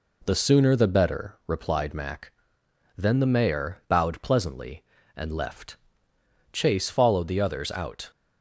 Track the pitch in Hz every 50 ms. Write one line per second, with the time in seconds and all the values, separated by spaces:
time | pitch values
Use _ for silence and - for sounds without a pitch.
0 | _ _ _ _ - - 95 - - - 143 143 135 131 135 117 113 98 90 98
1 | 90 78 - - - - - _ _ - 80 - - - 80 78 76 76 73 76
2 | 71 71 71 - - - _ _ _ _ _ _ _ _ _ _ _ _ _ -
3 | 90 104 120 135 135 131 123 120 120 95 76 73 71 85 95 - _ _ 92 87
4 | 82 82 80 - - - 131 123 87 80 67 64 60 62 71 - _ _ _ _
5 | _ _ _ - 78 80 78 78 69 58 - - - - - _ _ _ _ _
6 | _ _ _ _ _ _ _ _ _ _ - - - 151 104 95 - - - -
7 | 123 120 104 90 87 82 92 98 101 95 - 67 73 - - 92 85 62 - -
8 | - - _ _ _ _ _ _